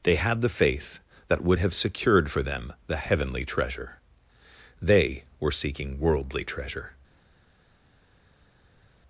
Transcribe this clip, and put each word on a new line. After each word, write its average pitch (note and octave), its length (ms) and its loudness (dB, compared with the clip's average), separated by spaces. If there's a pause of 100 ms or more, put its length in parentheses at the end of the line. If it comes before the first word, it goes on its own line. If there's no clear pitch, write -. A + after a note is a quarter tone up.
They F2 120 4
had A2+ 260 0
the A#2+ 80 2
faith - 500 -2 (280)
that - 160 2
would F2 160 4
have E2+ 160 0
secured F2+ 560 2
for C#2+ 120 -2
them C2+ 320 -6 (140)
the D#2 100 -2
heavenly C2 480 -2
treasure. - 540 -6 (800)
They E2 420 4 (160)
were D2+ 120 2
seeking C#2 460 -2
worldly C#2+ 460 0
treasure. - 540 -10 (2000)